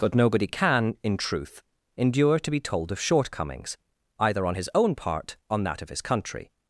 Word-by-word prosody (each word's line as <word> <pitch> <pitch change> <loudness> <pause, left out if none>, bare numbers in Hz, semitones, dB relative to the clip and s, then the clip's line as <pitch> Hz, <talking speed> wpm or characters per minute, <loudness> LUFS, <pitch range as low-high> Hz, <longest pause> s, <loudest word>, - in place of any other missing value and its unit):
But - - +1
nobody 115 -4 +4
can, 115 -1 +2
in 105 -2 0
truth, - - -4 0.3
endure 145 +6 +4
to 155 - -5
be 145 - +1
told 80 - -4
of 100 - -5
shortcomings, 80 - -1 0.4
either 100 -4 +1
on 90 - -1
his 90 -1 -5
own 205 -1 +4
part 80 -9 -5 0.2
on 105 -2 0
that 90 - -4
of - - -13
his - - -4
country. - - -4
110 Hz, 190 wpm, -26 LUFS, 95-140 Hz, 0.4 s, nobody